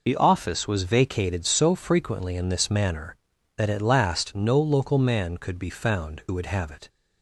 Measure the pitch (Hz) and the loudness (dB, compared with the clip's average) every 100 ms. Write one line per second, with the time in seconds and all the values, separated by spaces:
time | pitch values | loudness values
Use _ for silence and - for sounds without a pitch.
0 | - 131 151 185 - 85 - 104 90 117 | -2 4 4 4 0 -4 -2 -2 2 2
1 | 131 - 92 87 85 - 156 185 - 175 | 2 0 -2 -2 0 2 2 2 0 0
2 | - 101 90 90 90 90 - 104 98 80 | 0 -6 -4 -2 -2 0 0 2 2 -2
3 | 80 - _ _ _ - 104 101 107 135 | -8 -16 _ _ _ -4 -2 0 2 4
4 | 98 80 - 101 107 139 156 139 127 139 | 2 -2 -6 -2 2 2 2 0 2 2
5 | 127 113 87 87 - 87 90 - 117 98 | 2 0 -2 -6 -8 -8 -8 -4 -2 -2
6 | 78 78 - 90 87 101 80 76 - _ | -4 -10 -6 -6 -4 -4 -4 -10 -20 _
7 | _ _ | _ _